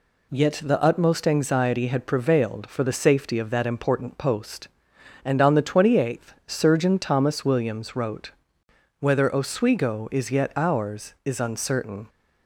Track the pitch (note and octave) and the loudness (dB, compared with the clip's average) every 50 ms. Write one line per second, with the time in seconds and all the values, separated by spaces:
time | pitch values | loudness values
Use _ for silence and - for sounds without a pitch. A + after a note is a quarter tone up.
0 | _ _ _ _ _ _ C3+ B2 D3 D3 D3 - D#3 - C#3+ - - D#3 E3 - | _ _ _ _ _ _ 0 2 2 2 0 -2 -2 -2 0 2 4 2 2 4
1 | E3+ E3 E3 - - E3+ D3+ D3 C3+ - C#3 C3 B2+ B2 A#2+ B2 B2 B2 C3 B2+ | 2 2 2 2 0 0 0 0 0 0 0 0 2 0 0 -2 -2 -2 -4 -4
2 | - - D3 C3 A#2+ D#3 E3 D#3 A#2+ G2+ - G#2+ G2+ - - - C3 B2 B2 - | -2 -2 -4 -2 2 2 4 4 2 0 -4 -10 -14 -10 -4 -2 -2 -2 -2 2
3 | - D#3+ C#3+ C3+ - - A#2+ A2+ A2+ A2 A#2+ A#2+ A#2 A#2+ A#2+ A2+ - - B2+ B2+ | 4 4 4 4 0 -4 -4 -4 -4 -2 -2 -2 -2 -2 -4 -4 -2 -2 -2 -2
4 | B2+ B2 - - - C#3+ A#2 G2+ G2+ - - - - - _ _ _ _ _ _ | -4 -12 -12 -4 -2 -2 -2 -2 -4 -12 -18 -18 -18 -20 _ _ _ _ _ _
5 | - - - - _ C3 C3+ C3 C#3 C#3+ D3+ D3+ D3 - - F#3 F#3 A3+ B3 F#3 | -20 -20 -20 -10 _ -4 2 4 4 6 6 4 2 4 2 4 4 6 4 2
6 | B2 A#2 A#2+ - - - - _ _ - - - - D#3 D#3+ D#3+ E3+ F#3 F#3+ F#3 | 2 0 -4 -10 -14 -20 -20 _ _ -14 -4 2 4 4 4 4 4 2 0 0
7 | - - D3 C3+ C3+ D3 D3 - - C3+ C3 B2 A2+ A2+ G#2+ A2 A2+ - - B2+ | 0 0 2 2 2 0 0 -2 -2 0 0 0 -2 -4 -6 -8 -10 -8 -6 -6
8 | A#2 A2 G#2+ - - - _ _ _ _ _ _ _ _ _ _ _ _ _ _ | -6 -6 -8 -10 -14 -20 _ _ _ _ _ _ _ _ _ _ _ _ _ _
9 | C#3 C#3+ C#3 C3+ C3+ B2 - C#3 C3+ - - - A#3+ B3 B3+ F#3 C#3+ A#2+ G#2+ G#2+ | 0 0 2 2 2 2 0 -2 -4 -4 -4 0 2 2 2 2 0 -2 -2 -6
10 | A2 - - C3+ A#2+ - C3 C3+ C#3 - - C#3+ D#3 F3+ D#3+ A#2 G#2 G#2 G#2+ G2+ | -8 -4 -4 -4 -4 -2 -2 -2 -2 -2 -2 -2 0 0 0 0 -2 -4 -8 -10
11 | - - _ _ _ C#3 B2+ - B2 A#2 A2+ - - - C3+ B2+ - A2 G2+ G2 | -12 -16 _ _ _ -8 -4 -4 -4 -4 -4 -6 -4 -2 -2 -2 -2 -6 -12 -12
12 | A2 - _ _ _ _ _ _ _ | -12 -16 _ _ _ _ _ _ _